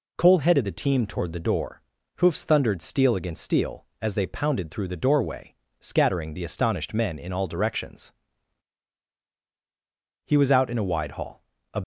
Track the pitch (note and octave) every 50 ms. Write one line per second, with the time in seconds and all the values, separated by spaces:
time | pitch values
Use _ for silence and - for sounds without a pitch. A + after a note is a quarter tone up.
0 | _ _ _ - - F3 F#3+ E3+ C3 E3 F3 D3+ G#2+ G2+ E2+ - - C#3+ C#3 B2+
1 | A2+ G2 - - F#2 E2+ D#2+ F2 E2 A2+ G2+ E2+ D2 - - - _ _ _ _
2 | _ _ _ - F3+ F3+ - - - - D#3 D3 C3+ A2+ G2 F2+ - - - C#3
3 | C3+ C3 A2 F#2 E2+ F2 E2+ - - - F3 C#3 F2 C2+ A#1 - _ _ _ _
4 | A2 A2 F#2 G#2+ G2 - - - D3 D3+ C#3 - E2+ D#2 - - G2 F2 F2+ D#2+
5 | - C3 D3 C#3+ G2+ D#2+ C2+ - - - _ _ _ _ _ _ - - - D#3+
6 | D3 B2+ G2 F2 D#2 D#2 D#2 F2+ F2 E2 - - C3 A2+ G#2 E2 - - - A2
7 | A2+ F#2 D#2 D2 C#2 F#2 F#2 F#2 G2 E2+ E2+ E2+ G#2 A2 - - - - - -
8 | - - _ _ _ _ _ _ _ _ _ _ _ _ _ _ _ _ _ _
9 | _ _ _ _ _ _ _ _ _ _ _ _ _ _ _ _ _ _ _ _
10 | _ _ _ _ _ _ D3 C#3+ C#3+ B2 C3+ B2+ C3 - A#2+ A#2 G#2 F#2 E2+ D#2+
11 | D#2 D2 - - D2+ - - _ _ _ _ _ _ _ - G2+ F#2+